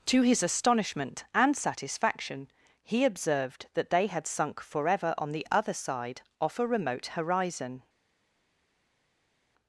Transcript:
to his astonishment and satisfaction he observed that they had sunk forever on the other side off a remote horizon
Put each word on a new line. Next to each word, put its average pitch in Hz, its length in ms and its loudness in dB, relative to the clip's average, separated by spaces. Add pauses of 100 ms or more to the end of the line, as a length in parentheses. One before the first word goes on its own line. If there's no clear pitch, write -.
to 262 140 6
his 240 220 6
astonishment 180 880 0
and 262 220 4
satisfaction - 920 -4 (340)
he 240 220 2
observed 147 680 -2
that - 160 -2
they 185 180 4
had 175 200 -4
sunk - 320 -2
forever 165 580 0
on 147 140 -4
the 156 200 -6
other 208 220 2
side 127 480 -6 (180)
off 156 200 -2
a 240 80 0
remote 160 400 -2
horizon 165 760 -4 (1900)